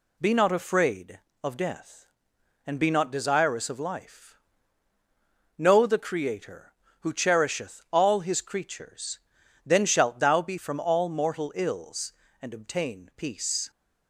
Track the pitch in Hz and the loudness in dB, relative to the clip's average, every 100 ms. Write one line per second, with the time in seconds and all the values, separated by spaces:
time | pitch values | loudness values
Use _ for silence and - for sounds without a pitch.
0 | _ _ 190 233 202 180 - 185 156 95 | _ _ 0 4 2 0 0 2 2 0
1 | 90 92 _ _ 143 123 185 110 - - | -14 -20 _ _ -8 -4 -6 -6 -14 -20
2 | _ _ _ _ _ _ - 139 160 156 | _ _ _ _ _ _ -10 -2 0 0
3 | 143 135 123 143 160 117 - 127 165 165 | 0 -4 0 2 2 -2 -6 -8 -8 -8
4 | - - - _ _ _ _ _ _ _ | -14 -20 -20 _ _ _ _ _ _ _
5 | _ _ _ _ _ - 165 208 233 214 | _ _ _ _ _ 2 6 6 6 0
6 | - 180 139 104 - - - _ _ _ | -2 -4 -4 -6 -12 -20 -20 _ _ _
7 | 160 - 185 170 147 - 98 - _ 170 | -10 -2 2 4 2 -2 -10 -16 _ 2
8 | 196 208 170 175 - 202 - - - - | 4 2 -2 -4 -4 -8 -8 -14 -16 -14
9 | - - _ _ _ _ - 185 202 170 | -14 -14 _ _ _ _ 2 2 4 4
10 | 123 120 143 160 175 185 - 147 170 165 | 4 4 4 4 0 -8 -6 -4 0 0
11 | 180 156 156 156 147 180 180 95 80 - | 0 -2 -2 -2 -8 -4 -4 -4 -8 -12
12 | - _ _ _ 127 113 107 180 156 95 | -12 _ _ _ -14 -14 -8 -6 -6 -8
13 | 90 _ 156 107 - - - _ _ _ | -20 _ -10 -8 -6 -6 -8 _ _ _